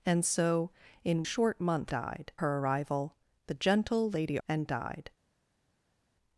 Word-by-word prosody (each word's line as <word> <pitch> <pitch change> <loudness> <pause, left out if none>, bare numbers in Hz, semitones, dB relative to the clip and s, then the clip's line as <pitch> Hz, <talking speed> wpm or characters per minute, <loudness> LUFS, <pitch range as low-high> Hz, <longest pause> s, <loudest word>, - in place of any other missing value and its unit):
And 170 -1 +3
so, 170 -1 +3 0.3
in 165 -1 +1
short 225 +6 +1
month 170 -4 0
died - - -5
her 145 -1 0
arrival, 140 +2 -1 0.3
the 160 - -4
gentle 215 - +3
Lady 155 -6 -1
And 155 0 0
died. - - -5
165 Hz, 120 wpm, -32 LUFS, 145-180 Hz, 0.3 s, And